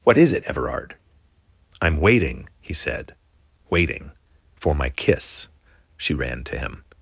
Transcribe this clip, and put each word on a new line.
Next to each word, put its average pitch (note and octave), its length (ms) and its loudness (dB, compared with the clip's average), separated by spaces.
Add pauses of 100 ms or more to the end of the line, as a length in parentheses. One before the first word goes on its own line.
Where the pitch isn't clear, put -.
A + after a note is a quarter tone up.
What A#2 140 6
is D3 160 6
it, - 120 -4
Everard?'' A#1+ 520 -8 (840)
I'm E2 160 2
waiting,' D#2+ 520 2 (120)
he - 120 -12
said.' - 420 -6 (540)
Waiting?'' - 440 -2 (460)
For D#2+ 140 0
my C2+ 180 -2
kiss.' - 580 0 (480)
She - 160 -2
ran B1 320 -6
to - 140 -8
him. A1 260 -10 (180)